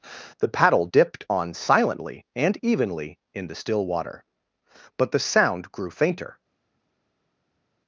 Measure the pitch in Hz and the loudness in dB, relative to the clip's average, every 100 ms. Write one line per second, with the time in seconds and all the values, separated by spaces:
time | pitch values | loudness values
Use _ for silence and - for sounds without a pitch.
0 | - - - - 120 - 180 120 87 139 | -18 -18 -18 -4 -2 4 4 4 4 4
1 | 170 - - 98 87 85 - 151 240 - | 4 -2 -4 -2 -2 -6 2 2 2 -4
2 | 78 64 _ - 156 202 233 202 110 82 | -8 -12 _ -2 -2 0 0 0 0 -2
3 | 76 - _ 98 90 80 - 107 92 85 | -8 -12 _ -10 -10 -8 -2 -2 0 -4
4 | 76 - _ _ _ _ _ - - - | -4 -12 _ _ _ _ _ -20 -20 -4
5 | 165 143 - 220 160 90 - - 92 - | 0 0 2 2 2 -2 -8 -8 -8 0
6 | 160 - - - _ _ _ _ _ _ | -2 0 -10 -14 _ _ _ _ _ _
7 | _ _ _ _ _ _ _ _ | _ _ _ _ _ _ _ _